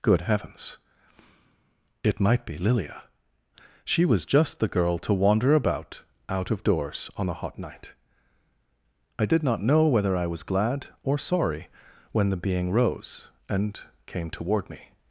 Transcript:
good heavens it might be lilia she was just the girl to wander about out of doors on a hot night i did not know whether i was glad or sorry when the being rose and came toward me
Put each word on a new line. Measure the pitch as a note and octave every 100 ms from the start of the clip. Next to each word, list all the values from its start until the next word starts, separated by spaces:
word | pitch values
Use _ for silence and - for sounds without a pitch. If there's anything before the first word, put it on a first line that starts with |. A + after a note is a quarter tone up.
good | - F2
heavens | F2+ G#2+ D#2+ - - - _ _ _ _ - _ _ _ _ _ _ _
it | - -
might | G2 B2
be | - D#2
lilia | G2 B2 D2+ - - _ _ _ _ - - _
she | - -
was | E3+ G2+
just | - C#3 D#3+ -
the | G#2+
girl | F#2 F2 E2+
to | -
wander | G2 G2 G#2+ B2+
about | D3+ G#2 D2 D#2+ - _ _ -
out | F#2+ F#2
of | G#2+
doors | - E2 C#2+ - - -
on | F#2+
a |
hot | E2 D#2+ -
night | E2 - - - _ _ _ _ _ _ _ _ _ _ _ -
i | G#2+
did | D#3+
not | D3 G#2
know | G#2 D#3
whether | D#3+ A#2+ G2 F#2
i |
was | F2 E2+
glad | - F#2+ A2+ C#3 - _
or | C3 C#3+
sorry | - F3+ G#2 D2+ - - - - _
when | A2 G2+
the | F#2
being | F#2+ F2+ F2+
rose | G#2 A#2 D2 - - - _ -
and | G2 G#2 - - _ -
came | F#2 E2
toward | - E2+ G#2 -
me | - - _ _